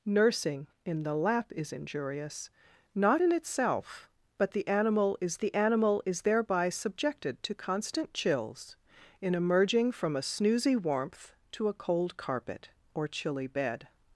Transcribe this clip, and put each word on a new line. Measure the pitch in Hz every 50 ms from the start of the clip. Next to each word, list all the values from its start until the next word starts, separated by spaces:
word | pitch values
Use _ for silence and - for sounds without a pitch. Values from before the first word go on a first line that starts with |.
| _
"Nursing | 208 202 208 214 240 226 - - 165 143 139 147 _ _ _ _
in | 180 165 156 151
the | 151 151
lap | 156 160 202 233 233 226 _
is | - 185 151 -
injurious; | 143 139 147 - - 147 143 135 139 143 147 147 - - - - _ _ _ - - _ _ _ _
not | 196 202 202 254 330
in | 359 339
itself, | 339 330 - - - - 254 202 131 98 - - - - - _ _ _ _ _ _
but | - 202 196
the | - 208 -
animal | - 202 202 214 226 214 214 202 196 196 -
is | 180 175 - -
the | - 202 -
animal | 202 208 220 233 220 220 208 208 202 -
is | 190 180 -
thereby | - 208 214 226 220 - 190 180 175 180
subjected | 175 - - 220 - - - 294 285 _ - 147 123 _ -
to | - 208
constant | - - - 185 202 214 - - 320 320 -
chills, | - - - 190 147 127 110 110 117 - - - - _ _ _ _ - - - _ _
in | 196 185 180
emerging | 175 175 175 180 185 196 190 233 233 233 247
from | 240 - - 160 147
a | 135
snoozy | 139 - - - 208 208 226 240 - 285 262
warmth | 233 175 156 139 131 131 - - - - - - _ _ _
to | - - 220 208
a | 202
cold | - - - 175 170 175 175 -
carpet | - - - 135 120 _ - - - - - _ _ _ _ _
or | 160 151
chilly | 147 - - - 165 143 135 131
bed. | 127 _ 139 139 120 117 127 - - _ _ _ _ _